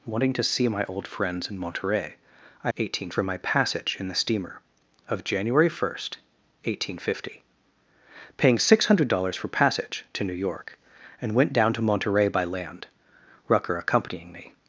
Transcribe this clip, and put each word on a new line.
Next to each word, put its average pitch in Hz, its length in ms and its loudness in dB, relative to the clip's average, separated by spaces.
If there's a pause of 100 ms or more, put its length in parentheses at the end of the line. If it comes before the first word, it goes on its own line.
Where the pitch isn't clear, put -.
Wanting 123 300 0
to 123 100 0
see - 240 0
my 104 180 0
old 92 200 -6
friends 90 460 -4
in 95 80 -8
Monterey, 90 560 -4 (480)
I 123 140 0
eighteen 101 340 -6
for 104 140 -2
my 95 160 -4
passage - 600 -2
in 98 80 -4
the 92 60 -6
steamer - 480 -2 (480)
of 101 140 -4
January 120 460 2
first, - 500 -6 (460)
eighteen 98 340 -4
fifty, - 440 -6 (960)
paying 123 220 6
six - 260 6
hundred 165 220 4
dollars 92 280 0
for - 120 -8
passage - 680 -2
to - 100 -4
New 92 100 -2
York, 90 440 -6 (460)
and 110 100 -2
went 127 200 4
down 113 200 4
to 117 80 -4
Monterey 104 480 2
by 92 160 0
land, 90 400 -8 (640)
Rucker 95 300 2
accompanying 87 540 0
me. - 240 -18 (140)